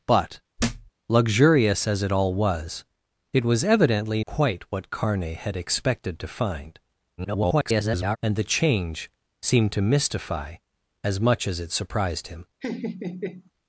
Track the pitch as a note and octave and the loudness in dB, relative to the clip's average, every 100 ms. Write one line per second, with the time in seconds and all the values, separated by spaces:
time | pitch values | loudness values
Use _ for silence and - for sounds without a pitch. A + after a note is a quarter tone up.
0 | - A2 - - _ - A#2 - - _ | 4 2 2 -12 _ -4 -4 -4 -18 _
1 | - A#2 A2+ G#2 D3 D#3 G#2+ G2 A2+ G2+ | 2 4 4 6 6 8 4 2 0 0
2 | G2 G2 F#2+ F#2 G#2 E2+ E2 - _ _ | 2 2 2 2 0 0 -6 -12 _ _
3 | _ _ _ C3 A#2 A#2 F3 A3+ D3 G#2 | _ _ _ 0 2 2 4 4 4 2
4 | A2 A2 G#2+ - C#3+ F2+ - F#2+ - - | 0 -2 -2 0 0 -2 -6 -8 -6 -4
5 | A2 G2+ E2 E2 A2 F#2 E2+ - C3 A#2+ | -2 0 -2 -4 -6 -6 -4 -2 -2 -2
6 | F#2+ E2 - - A2 D#2 D2+ - _ _ | -6 -8 -12 -4 -4 -4 -10 -18 _ _
7 | _ - F#2 G#2+ G#3 D3+ - A2 G2+ G2 | _ -10 -6 0 2 2 2 0 0 -2
8 | G2+ - A2 G#2 G#2 - D#3+ A2 E2+ D#2 | -2 -2 -2 -2 -2 0 2 0 -2 -8
9 | - _ _ _ - B2 G#2+ G#2 G2+ D3 | -12 _ _ _ 0 2 2 2 2 2
10 | - G2+ - E2 D2 E2+ _ _ _ _ | 0 -6 -4 -6 -6 -14 _ _ _ _
11 | G#2 G2 A#2 A#2+ G2+ F2 E2+ - F#2+ G#2+ | -4 0 2 2 -2 -4 -6 -6 -4 -2
12 | F#2+ - - - - _ - A#3 A3+ - | -2 -4 -8 -16 -16 _ -8 -6 -8 -8
13 | G#3 F2+ F#3+ F#3 _ _ | -10 -8 -10 -12 _ _